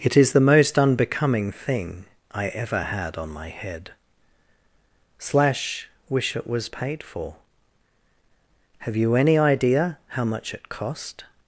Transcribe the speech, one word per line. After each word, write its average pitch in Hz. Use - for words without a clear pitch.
It 127
is 135
the 139
most 143
unbecoming 127
thing 95
I 101
ever 110
had 85
on 80
my 78
head."'/ 90
slash -
wish 131
it -
was 117
paid 147
for. 78
Have 110
you 113
any 151
idea 147
how 123
much 110
it -
cost? -